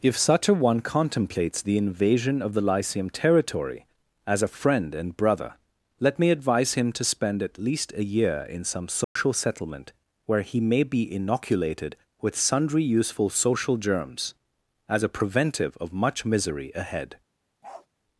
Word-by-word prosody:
If 130 -2 +3
such 165 +6 +4
a - - +9
one 120 -11 +3
contemplates 115 - -1
the 100 0 +1
invasion 105 +7 +2
of 105 0 -4
the 105 - +2
lyceum 95 -1 -1
territory, 160 0 +1 0.4
as 100 0 +1
a - - +3
friend 130 - 0
and 85 0 -7
brother 105 -1 +1 0.5
let 140 +2 +2
me 170 0 +5
advise 130 -5 +2
him 120 -3 +1
to 125 - -4
spend 105 -3 0
at - - -8
least 130 +9 -2
a 105 - -2
year 100 -7 0
in 85 0 -9
some 90 0 -4
social - - 0
settlement 70 -4 -4 0.3
where 105 -1 +1
he 120 +5 -3
may 115 +4 +3
be 130 -5 0
inoculated 95 -5 -2 0.2
with - - -3
sundry 155 +3 +3
useful 115 -5 +1
social 125 +4 +2
germs, 90 - -3 0.6
as - - +1
a - - +2
preventive 130 +8 -1
of 85 0 -9
much 95 - -1
misery 95 - -1
ahead. - - -7
110 Hz, 155 wpm, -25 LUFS, 95-130 Hz, 0.6 s, a